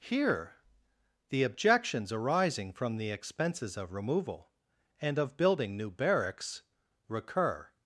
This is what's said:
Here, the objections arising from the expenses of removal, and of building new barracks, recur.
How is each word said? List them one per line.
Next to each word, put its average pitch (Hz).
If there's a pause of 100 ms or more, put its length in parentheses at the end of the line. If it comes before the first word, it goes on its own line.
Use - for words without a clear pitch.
Here, 208 (720)
the 135
objections 127
arising 117
from 113
the 110
expenses 131
of 92
removal, 104 (500)
and 147
of 143
building 147
new 107
barracks, 127 (440)
recur. 110 (160)